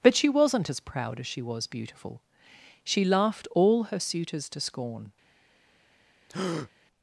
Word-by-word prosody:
But 245 Hz, +1 st, +9 dB
she 300 Hz, -, +5 dB
wasn't 275 Hz, -, +4 dB
as 140 Hz, -, -3 dB
proud 120 Hz, -3 st, -7 dB
as 125 Hz, -, -8 dB
she 135 Hz, -, -6 dB
was 115 Hz, -2 st, -5 dB
beautiful. 115 Hz, -3 st, -12 dB, 0.6 s
She 200 Hz, -, +2 dB
laughed 195 Hz, +3 st, +2 dB
all 215 Hz, +6 st, +6 dB
her 205 Hz, -2 st, -5 dB
suitors 165 Hz, -4 st, -4 dB
to 150 Hz, -, -9 dB
scorn. 115 Hz, -6 st, -6 dB
165 Hz, 135 wpm, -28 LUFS, -, 0.6 s, But